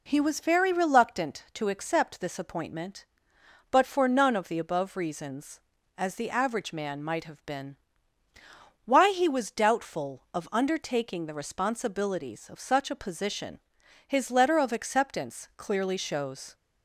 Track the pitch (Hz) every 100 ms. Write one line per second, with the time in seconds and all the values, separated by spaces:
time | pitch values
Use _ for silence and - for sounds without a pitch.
0 | - 294 294 294 - 339 381 349 330 269
1 | 226 - 151 - - - 208 196 - 330
2 | 269 - 175 - 175 170 123 160 180 -
3 | _ _ _ _ - - _ 262 262 -
4 | 262 254 269 214 175 165 165 180 190 196
5 | 165 147 147 135 - - _ _ _ -
6 | 185 - 233 233 269 226 - 160 147 143
7 | 151 165 165 147 - 143 135 139 _ _
8 | _ _ _ - - - - _ - 277
9 | 392 370 349 262 202 - 214 233 - 165
10 | 139 131 _ 175 165 220 277 320 - 240
11 | 233 180 156 151 147 - 190 233 233 190
12 | 202 185 131 104 - - - 262 - 277
13 | - 165 202 - 110 - _ _ _ -
14 | _ 277 - 247 262 320 262 226 - 262
15 | 277 175 127 - - - - 196 190 185
16 | - 151 139 135 - - _ _